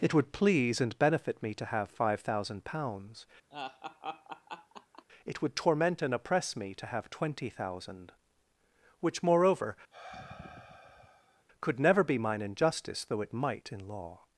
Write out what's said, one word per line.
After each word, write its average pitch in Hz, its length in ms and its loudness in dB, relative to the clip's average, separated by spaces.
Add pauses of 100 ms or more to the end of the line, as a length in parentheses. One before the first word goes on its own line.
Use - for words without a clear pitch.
It 165 140 2
would 143 180 6
please 135 480 4
and 117 180 0
benefit 147 440 2
me 110 120 -4
to 113 120 -8
have 104 240 -2
five 107 300 2
thousand 104 440 -4
pounds; 113 640 -8 (2000)
it - 160 -8
would 147 140 -2
torment 165 480 2
and 139 100 0
oppress 175 440 0
me 98 180 -8
to - 140 -12
have 113 240 -6
twenty 151 360 -4
thousand; 92 640 -10 (880)
which, 160 220 0
moreover, 170 540 4 (1800)
could 127 200 -2
never 185 240 6
be 135 160 2
mine 107 240 -2
in 101 100 -6
justice, - 500 0
though 107 180 -2
it 104 120 -6
might 120 380 -4
in 98 160 -12
law. 92 380 -14 (120)